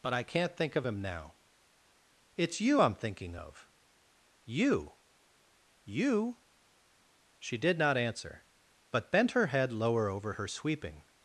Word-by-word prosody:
But 130 Hz, -, -3 dB
I 125 Hz, 0 st, +1 dB
can't 175 Hz, +5 st, -1 dB
think 160 Hz, -2 st, -2 dB
of 150 Hz, -5 st, 0 dB
him 105 Hz, -5 st, -4 dB
now. 85 Hz, -5 st, -8 dB, 1.0 s
It's 170 Hz, +1 st, -1 dB
you 275 Hz, +6 st, +6 dB
I'm -, -, +6 dB
thinking 95 Hz, -5 st, -8 dB
of 85 Hz, -, -16 dB, 0.8 s
you 165 Hz, -, +1 dB, 0.9 s
you." 240 Hz, -2 st, 0 dB, 1.0 s
She -, -, -6 dB
did 175 Hz, +1 st, +3 dB
not 145 Hz, -4 st, +4 dB
answer 120 Hz, -3 st, -3 dB, 0.5 s
but -, -, -2 dB
bent 235 Hz, +2 st, +5 dB
her 245 Hz, -4 st, +4 dB
head 130 Hz, -3 st, +1 dB
lower 115 Hz, -1 st, +1 dB
over 100 Hz, +1 st, -5 dB
her 100 Hz, -1 st, -6 dB
sweeping. 100 Hz, -, -5 dB
130 Hz, 140 wpm, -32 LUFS, 105-175 Hz, 1.0 s, you